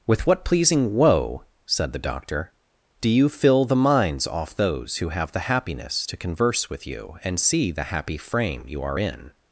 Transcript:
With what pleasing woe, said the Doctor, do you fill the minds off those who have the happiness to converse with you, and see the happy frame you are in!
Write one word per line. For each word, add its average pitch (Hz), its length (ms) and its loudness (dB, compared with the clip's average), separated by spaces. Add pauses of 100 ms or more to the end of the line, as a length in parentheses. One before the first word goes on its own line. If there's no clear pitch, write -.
With 113 180 2
what 185 200 2
pleasing 151 500 2
woe, 78 480 4 (220)
said 67 280 -2
the 69 60 -6
Doctor, 69 540 -6 (480)
do 117 80 2
you 131 200 6
fill 135 360 4
the 127 100 0
minds 127 520 2
off 80 280 -6
those 73 420 -2
who 85 120 -4
have 80 220 -6
the - 160 -6
happiness 95 580 -6
to - 100 -10
converse 113 540 -2
with - 160 -10
you, 62 380 -12
and 90 160 -2
see 135 320 0
the 73 120 -6
happy 78 340 -6
frame 90 480 -4
you 69 160 -6
are 69 180 -2
in! 64 340 -6 (200)